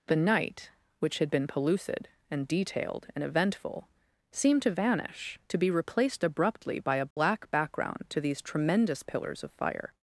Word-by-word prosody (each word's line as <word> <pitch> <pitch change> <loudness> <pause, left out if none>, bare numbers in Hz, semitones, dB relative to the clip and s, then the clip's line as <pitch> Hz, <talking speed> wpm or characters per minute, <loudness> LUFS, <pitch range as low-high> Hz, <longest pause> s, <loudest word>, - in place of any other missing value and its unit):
The 160 - +4
night, 210 +5 +2 0.3
which 155 -1 0
had 160 - +2
been 145 -2 +1
pellucid 150 +7 -1 0.2
and 140 -3 -3
detailed 180 +4 -2
and 145 - -3
eventful, 180 +5 0 0.4
seemed 285 0 +5
to 250 - +4
vanish, 200 +7 -1
to 195 - 0
be 185 +1 +4
replaced 230 +8 +1
abruptly 170 +5 +1
by 135 0 +1
a 135 - +1
black 155 +9 +1
background 150 0 -1
to 155 - -1
these 145 -1 -1
tremendous 175 +9 +2
pillars - - -5
of - - -9
fire... - - -4
165 Hz, 160 wpm, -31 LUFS, 150-205 Hz, 0.4 s, seemed